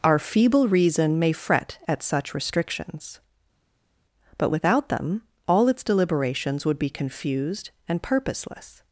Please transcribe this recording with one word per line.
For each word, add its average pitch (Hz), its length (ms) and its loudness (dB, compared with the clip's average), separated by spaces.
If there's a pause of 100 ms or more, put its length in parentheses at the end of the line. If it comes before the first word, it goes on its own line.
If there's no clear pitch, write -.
Our 160 140 4
feeble 240 500 4
reason 165 520 4
may 165 120 2
fret - 460 -2 (100)
at 156 140 -2
such - 320 -4
restrictions, - 840 -6 (1200)
but 147 120 0
without 180 380 2
them 175 340 -4 (240)
all 202 220 4
its 254 160 -2
deliberations 147 800 0
would 151 140 0
be 143 100 0
confused 139 800 -4 (180)
and 175 140 -2
purposeless. - 880 -4